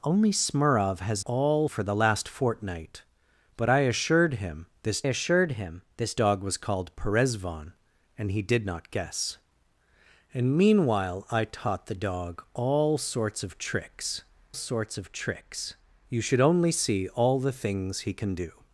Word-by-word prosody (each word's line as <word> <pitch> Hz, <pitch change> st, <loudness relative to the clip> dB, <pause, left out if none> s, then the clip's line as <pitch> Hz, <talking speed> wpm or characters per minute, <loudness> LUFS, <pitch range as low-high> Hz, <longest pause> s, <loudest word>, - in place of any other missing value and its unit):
Only 205 Hz, +8 st, +4 dB
Smurov 140 Hz, -, +3 dB
has 100 Hz, +1 st, -2 dB
all 145 Hz, +6 st, +2 dB
for 105 Hz, -, -4 dB
the 100 Hz, +1 st, -2 dB
last 110 Hz, -1 st, +3 dB
fortnight, 100 Hz, -, -4 dB, 0.6 s
but 115 Hz, -, -1 dB
I 130 Hz, +3 st, +7 dB
assured 155 Hz, +3 st, +4 dB
him 85 Hz, -6 st, -9 dB, 0.2 s
this 110 Hz, -2 st, -1 dB
assured 145 Hz, +5 st, +3 dB
him 90 Hz, -6 st, -9 dB
this 115 Hz, -2 st, -3 dB
dog 100 Hz, -5 st, +3 dB
was 95 Hz, -2 st, -1 dB
called 95 Hz, -3 st, -5 dB
Perezvon 100 Hz, -, -1 dB, 0.4 s
and 100 Hz, -2 st, -4 dB
he 105 Hz, +1 st, -1 dB
did 115 Hz, 0 st, +1 dB
not 85 Hz, -4 st, -8 dB
guess. -, -, -3 dB, 1.0 s
And 130 Hz, +2 st, +1 dB
meanwhile 115 Hz, -, +4 dB
I 110 Hz, -1 st, +2 dB
taught 110 Hz, -, -5 dB
the -, -, -6 dB
dog 90 Hz, -3 st, -6 dB
all 145 Hz, +5 st, +2 dB
sorts 110 Hz, -3 st, -2 dB
of 100 Hz, -4 st, -9 dB
tricks -, -, -4 dB, 0.3 s
sorts 110 Hz, -2 st, -4 dB
of 100 Hz, -5 st, -10 dB
tricks. -, -, -6 dB, 0.4 s
You 120 Hz, -, -1 dB
should 125 Hz, +4 st, +2 dB
only 170 Hz, +4 st, +6 dB
see 110 Hz, -, +1 dB
all 125 Hz, +3 st, +2 dB
the 135 Hz, +1 st, 0 dB
things 100 Hz, -6 st, -4 dB
he 100 Hz, -, -4 dB
can 95 Hz, +1 st, -4 dB
do! 90 Hz, -2 st, -7 dB
110 Hz, 155 wpm, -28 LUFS, 95-135 Hz, 1.0 s, I